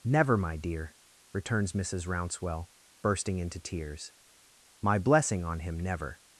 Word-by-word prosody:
"Never, 135 0 +6
my 85 -6 0
dear!" 80 0 -6 0.4
returns 100 -1 0
Missus 95 -2 -2
Rouncewell, 85 -2 -3 0.3
bursting 100 -2 +1
into 85 +1 -5
tears. 80 -3 -7 0.7
"My 105 0 +4
blessing 125 - +5
on 85 0 -3
him, 85 -1 -6
never! 85 -6 -4
90 Hz, 130 wpm, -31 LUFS, 85-100 Hz, 0.7 s, Never